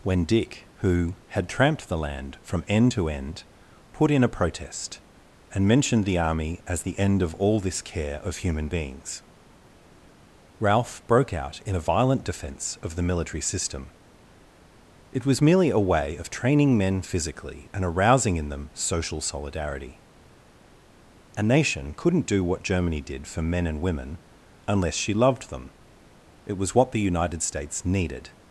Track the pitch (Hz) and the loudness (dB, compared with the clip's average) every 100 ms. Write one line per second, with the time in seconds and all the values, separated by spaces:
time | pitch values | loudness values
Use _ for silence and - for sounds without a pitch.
0 | 98 92 82 113 - - - - 101 87 | 2 0 4 2 0 -10 -20 -2 2 2
1 | 85 90 - 110 90 - 139 156 - 85 | 0 -4 -6 -6 -4 2 2 2 -4 -4
2 | 73 69 69 - - 85 - 104 123 107 | -4 -6 -10 -14 -6 -6 0 4 4 2
3 | 80 73 67 - - - - - - - | -2 -2 -8 -12 -16 -20 -20 -20 -20 -2
4 | 151 143 120 - 87 - 71 - - - | 2 4 2 2 -2 -2 -12 -12 -12 -14
5 | - - - - - 98 98 127 143 117 | -20 -20 -20 -20 -8 0 4 4 4 2
6 | 98 90 80 80 78 85 - 87 95 85 | 2 2 2 0 -4 -6 -6 -4 -4 0
7 | 98 98 87 78 98 110 92 - - - | 2 2 0 0 2 2 0 -6 -8 -6
8 | 73 71 90 - 92 78 76 85 71 67 | -6 -6 -8 -4 -2 -2 -2 -4 -6 -10
9 | - - - - - - - - - - | -14 -14 -16 -20 -20 -20 -20 -20 -20 -20
10 | - - - - - - 107 107 120 - | -20 -20 -20 -20 -20 -2 2 2 0 -10
11 | - 120 139 85 69 - - 92 80 87 | 4 4 4 -4 -6 -8 -4 -2 2 2
12 | 131 131 - - 69 69 - - 87 85 | 4 2 -2 -8 -10 -10 -10 -8 -8 -2
13 | 87 87 78 92 - - - 69 67 - | 0 0 -2 -6 -4 -4 -6 -8 -14 -20
14 | - - - - - - - - - - | -20 -20 -20 -20 -20 -20 -20 -20 -20 -20
15 | - 131 135 127 147 185 165 107 95 82 | -8 -2 2 4 6 6 4 4 4 2
16 | 71 82 85 - 123 147 143 117 95 95 | 0 -6 -10 -2 2 4 6 4 4 0
17 | - 90 80 - 69 71 73 98 92 82 | -2 -4 -4 -8 -12 -14 -12 -4 -2 2
18 | 104 131 117 82 73 71 73 - - 85 | 4 6 4 0 -2 -8 -10 -8 -2 -2
19 | - 78 - 71 71 78 73 69 65 - | -2 -6 -6 -8 -8 -6 -6 -6 -12 -16
20 | - - - - - - - - - - | -20 -20 -20 -20 -20 -20 -20 -20 -20 -20
21 | - - - - 107 139 147 - 69 76 | -20 -20 -14 -2 2 4 2 -2 -8 -2
22 | 175 175 - 101 87 90 - 92 87 78 | 2 2 2 0 2 -2 0 0 2 -2
23 | 71 67 71 - 82 87 87 76 90 76 | -6 -12 -8 -4 -2 0 -2 -2 -2 -2
24 | 65 82 - - - - - 101 87 - | -6 -12 -16 -20 -20 -12 -2 0 0 -2
25 | - 104 127 123 - 67 64 - - - | -2 2 2 2 -8 -12 -14 -20 -20 -20
26 | - - - - - 95 95 117 131 110 | -20 -20 -20 -18 -8 -4 2 2 2 2
27 | 101 87 85 82 - 78 73 - 90 98 | 0 2 0 -2 -6 -6 -8 -6 -2 0
28 | 80 64 - - - | 0 -6 -14 -20 -20